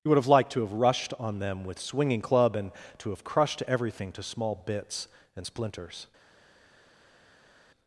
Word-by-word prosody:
He 155 - -1
would 150 -1 +7
have 135 -2 +4
liked 140 -1 +7
to 130 - 0
have 105 -3 -3
rushed 125 +2 +3
on 110 -4 -5
them 95 -1 -5
with 95 -2 -10
swinging 130 -5 0
club 120 0 +4
and 100 -3 -4 0.3
to - - -8
have - - -8
crushed 150 0 +2
everything 115 -7 -2
to 100 - -11
small 110 +1 -4
bits 105 -1 -6 0.3
and - - -9
splinters. 100 -7 -8
115 Hz, 170 wpm, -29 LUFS, 100-130 Hz, 0.3 s, would